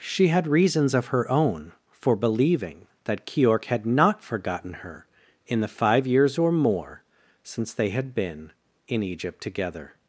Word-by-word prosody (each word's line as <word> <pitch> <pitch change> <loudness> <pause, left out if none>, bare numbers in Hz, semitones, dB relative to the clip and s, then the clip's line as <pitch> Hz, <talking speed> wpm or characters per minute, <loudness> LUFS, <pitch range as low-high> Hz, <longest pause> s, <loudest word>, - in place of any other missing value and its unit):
She 190 -2 +3
had 180 0 +2
reasons 150 -3 +3
of 125 -1 +1
her 125 -3 -1
own 105 - 0 0.2
for - - +1
believing 120 - 0 0.2
that - - -5
Keyork 115 -6 +2
had 120 -3 -3
not 160 - +3
forgotten 90 -5 -6
her - - -15 0.4
in 120 - -1
the 105 - -1
five 115 +5 +2
years 135 +3 +3
or 165 0 +3
more 140 - -1 0.4
since 115 -1 -7
they 110 -2 -1
had 130 +2 -5
been 80 -3 -5 0.4
in 115 -3 -2
Egypt 90 -4 -8
together. - - -7
120 Hz, 160 wpm, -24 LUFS, 105-145 Hz, 0.4 s, She